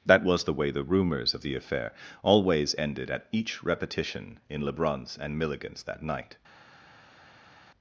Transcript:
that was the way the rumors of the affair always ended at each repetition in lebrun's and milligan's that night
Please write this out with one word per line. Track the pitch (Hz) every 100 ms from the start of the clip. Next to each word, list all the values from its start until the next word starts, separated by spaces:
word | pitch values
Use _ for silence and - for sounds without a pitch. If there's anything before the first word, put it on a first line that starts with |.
that | - 95
was | 92 87
the | -
way | 73 71
the | 69
rumors | 69 95 90 71 60
of | 78
the | 73
affair | 65 - 67 55 - - -
always | - 104 92 78 73
ended | - 76 69 64
at | 65 -
each | 113 110 -
repetition | - 85 - - 78 - 50 - _
in | 73
lebrun's | 71 69 80 67 60 -
and | 73 76
milligan's | 80 69 - -
that | - -
night | 78 67 - - - - - - - - - - - - - - - _